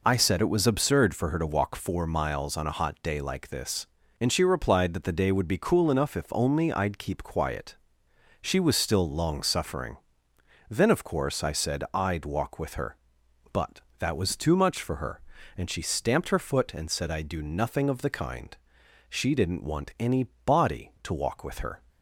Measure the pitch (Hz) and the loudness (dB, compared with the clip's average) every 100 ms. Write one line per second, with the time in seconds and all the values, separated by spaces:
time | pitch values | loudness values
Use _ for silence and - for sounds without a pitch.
0 | 113 120 - 90 104 104 117 104 - 139 | 2 2 4 4 2 4 2 2 2 4
1 | 110 - 85 82 80 73 69 - - 87 | 4 2 -4 -2 0 0 0 -4 -4 -2
2 | 82 80 76 73 71 82 76 - 78 - | 0 0 0 -2 -4 -4 -4 -2 -4 -2
3 | 82 73 69 67 - 67 - - - _ | -6 -4 -6 -8 -10 -10 -6 -8 -8 _
4 | _ _ 123 - 185 180 - 92 90 85 | _ _ 0 4 4 4 4 4 4 0
5 | 95 82 95 95 85 92 - 175 165 135 | -2 0 2 2 0 -2 2 4 6 2
6 | 147 - - - 127 151 165 - 104 101 | 2 -2 -4 0 2 4 2 0 -2 -2
7 | - - - - 67 57 - - _ _ | -6 -8 -4 -2 -2 -4 -12 -20 _ _
8 | _ _ _ _ - 190 165 - - 104 | _ _ _ _ 0 2 4 2 2 2
9 | 85 73 82 71 - 90 - 69 60 - | 2 0 0 0 0 -2 -2 -6 -8 -12
10 | _ _ _ _ _ _ - 107 214 196 | _ _ _ _ _ _ -8 2 4 4
11 | - 80 69 - 76 76 80 71 65 92 | 2 -2 -2 -2 -2 -2 -2 -4 -4 -2
12 | 95 87 73 71 71 - 80 - 60 - | 0 -2 -2 -4 -4 -6 -8 -6 -8 -10
13 | _ _ _ _ _ 101 76 - _ _ | _ _ _ _ _ -4 -4 -10 _ _
14 | 85 76 98 - 151 185 185 - - 71 | -4 -2 -4 0 2 4 2 0 -8 -6
15 | 69 - - - - - 87 - - - | -6 -10 -18 -20 -16 -8 -6 -4 -4 -2
16 | 113 143 - 190 - 135 - 73 80 - | 2 0 2 -2 2 0 0 -4 -6 -4
17 | 82 80 76 82 76 85 117 139 139 127 | -2 -4 -4 -6 -4 -2 0 0 0 0
18 | 143 - 127 127 - - _ _ - - | -4 -4 -6 -8 -14 -20 _ _ -20 -20
19 | _ - 127 143 87 90 69 76 - - | _ -2 0 2 2 0 -4 -6 -6 -4
20 | 120 131 120 _ - 151 131 64 - _ | 0 0 -2 _ 2 4 4 -2 -10 _
21 | - 80 69 - 71 - - - _ _ | -8 -4 -4 -4 -12 -8 -8 -10 _ _